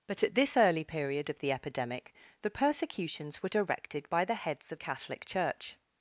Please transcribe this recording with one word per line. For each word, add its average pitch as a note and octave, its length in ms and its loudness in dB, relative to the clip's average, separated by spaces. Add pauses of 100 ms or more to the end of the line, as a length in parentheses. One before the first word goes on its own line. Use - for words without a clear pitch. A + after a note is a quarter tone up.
But - 160 0
at - 100 2
this C4+ 240 4
early F3 260 6
period D3 460 -2
of D3 80 -6
the C#3 140 0
epidemic B2+ 640 -4 (240)
the G#3 100 -2
persecutions F#3+ 920 -2
were D#3 80 -2
directed D#3 580 -2
by E3+ 160 2
the G3 120 -2
heads - 360 -6
of D#3+ 80 -8
Catholic - 480 -8
Church. - 520 -4 (240)